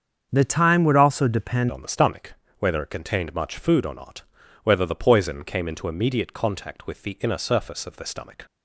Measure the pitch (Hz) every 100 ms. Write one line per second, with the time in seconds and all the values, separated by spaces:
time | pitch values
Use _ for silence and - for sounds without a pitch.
0 | _ _ _ 131 135 160 170 175 160 143
1 | 143 - 131 110 - 123 123 67 64 -
2 | 139 - - - _ _ 95 78 73 92
3 | 85 101 80 82 78 - - 165 78 64
4 | 62 - _ _ - _ 110 95 90 82
5 | 127 113 80 71 - 95 85 80 87 82
6 | 120 123 92 - 110 95 - - - -
7 | 104 98 120 92 - 117 - - - -
8 | 80 - - - - _